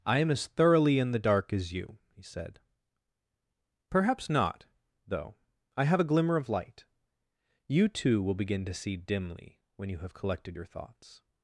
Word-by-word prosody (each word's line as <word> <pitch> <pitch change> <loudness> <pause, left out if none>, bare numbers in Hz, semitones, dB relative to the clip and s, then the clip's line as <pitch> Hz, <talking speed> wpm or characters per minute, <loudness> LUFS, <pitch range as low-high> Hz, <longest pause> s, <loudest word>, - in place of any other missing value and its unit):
"I 135 - +3
am 155 0 +2
as 145 - -1
thoroughly 160 -4 +5
in 125 -1 0
the 120 - 0
dark 105 -2 +2
as 90 -4 -3
you," 105 +4 -9 0.2
he - - -23
said. - - -12 1.3
"Perhaps 195 +6 +1
not, 150 -3 0 0.4
though. - - -7 0.4
I 135 - +1
have 185 +5 +4
a - - +5
glimmer 165 +1 +2
of 135 -6 -5
light; 100 -5 -5 0.8
you, 180 +10 +4
too, 125 - +1
will 95 +1 -1
begin 95 -1 -3
to 95 - -7
see 100 +2 -6
dimly 90 -1 -7 0.2
when 100 0 -9
you 95 -3 -8
have 90 0 -12
collected 95 -2 -7
your 85 0 -11
thoughts. - - -17
110 Hz, 175 wpm, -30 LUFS, 95-155 Hz, 1.3 s, thoroughly